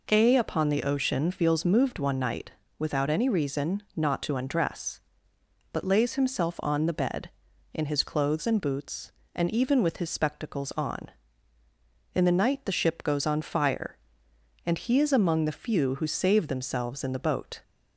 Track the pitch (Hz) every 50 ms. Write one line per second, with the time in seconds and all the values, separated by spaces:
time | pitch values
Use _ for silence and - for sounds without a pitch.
0 | _ - 214 214 220 240 254 254 214 - - 165 151 147 147 139 - 139 143 143
1 | - - - 135 147 175 180 - 170 165 165 156 - 175 185 233 269 254 - -
2 | 139 139 135 131 127 120 117 - - - - _ _ _ _ _ 151 156 - 135
3 | 135 143 151 180 247 277 214 170 147 139 - 156 143 165 190 202 - _ _ -
4 | 156 147 135 - - - 143 127 127 135 - 170 147 - - - - - - -
5 | _ _ _ _ _ _ _ _ _ _ _ _ _ _ - 160 - 185 190 214
6 | 240 247 - 277 262 254 - - 175 170 - - - 147 147 147 156 165 160 -
7 | 143 - - - - - _ _ _ _ _ _ _ _ - - 156 143 151 139
8 | - - - 156 143 143 151 160 - 233 226 208 - 143 135 139 - - - -
9 | - - _ _ _ _ _ - 170 - - 226 262 - 285 262 202 165 - -
10 | 175 - - - 156 147 - _ - - - 143 139 - - - 147 123 - 50
11 | 50 - - _ _ _ _ _ _ _ _ _ _ _ _ _ _ _ _ _
12 | _ _ _ 190 180 180 175 175 190 262 - - _ - - - - 165 - -
13 | - 156 147 143 - 156 151 151 156 - - 160 147 139 - - - - - _
14 | _ _ _ _ _ _ _ _ _ _ _ _ _ 175 170 - - - 240 269
15 | 302 285 285 240 190 175 160 160 156 151 147 - - - 220 170 139 127 131 131
16 | 156 151 - - - 185 202 214 175 139 135 131 127 - - 123 120 120 127 -
17 | - 131 127 127 - 165 135 117 107 _ - - _ _ _ _ _ _ _